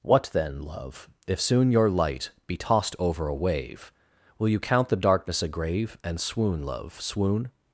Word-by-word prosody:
What - - +4
then, 70 -2 -2
love, 75 -3 -12 0.2
if 95 - -1
soon 125 0 +5
Your 110 -2 +6
light 80 -8 -1 0.2
be - - -4
tossed - - +1
over 85 -3 -1
a 75 - -3
wave? 70 - -4 0.5
Will 110 - +1
you 105 -1 +2
count 125 0 +2
the - - +2
darkness 95 -3 +2
a 85 - -1
grave, 90 +9 -4
And 85 0 -5
swoon, 95 -10 -1
love, 70 - -9
swoon? 105 +5 -1
90 Hz, 180 wpm, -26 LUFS, 80-110 Hz, 0.5 s, Your